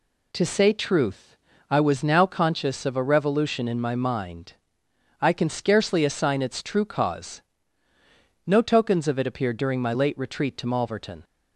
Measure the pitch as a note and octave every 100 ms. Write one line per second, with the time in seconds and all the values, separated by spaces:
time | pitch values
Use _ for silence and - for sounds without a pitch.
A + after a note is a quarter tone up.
0 | _ _ _ - F3 - G3+ G#3 - F3
1 | A2 - _ _ _ _ _ C#3+ D3+ C#3
2 | D3+ D#3+ F#3 - E3 E3 C#3+ C3 C#3 B2+
3 | C3 D3+ D3 C#3+ D3+ - A#2+ A#2+ A#2+ B2
4 | B2+ A#2 F2+ E2+ - _ _ _ _ _
5 | _ _ D#3 F3 D#3+ - - G#3+ G#3 F3
6 | C#3+ - D3+ C#3 C3 - - G#3 G#3 -
7 | G#2 F2 F2+ - _ _ _ _ _ _
8 | _ _ _ _ - G3+ A#3 A3+ A3 F3+
9 | D3 C3 B2+ - B2+ A2+ C3+ B2+ A#2+ B2
10 | C#3+ - C3 - C#3 - A#2+ B2 A#2+ G#2+
11 | - E2+ - _ _